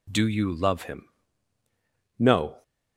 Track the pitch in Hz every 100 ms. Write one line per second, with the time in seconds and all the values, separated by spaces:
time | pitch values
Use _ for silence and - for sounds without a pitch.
0 | - 101 110 107 101 82 98 90 - 71
1 | - _ _ _ _ _ _ _ _ _
2 | _ - 120 107 76 - _ _ _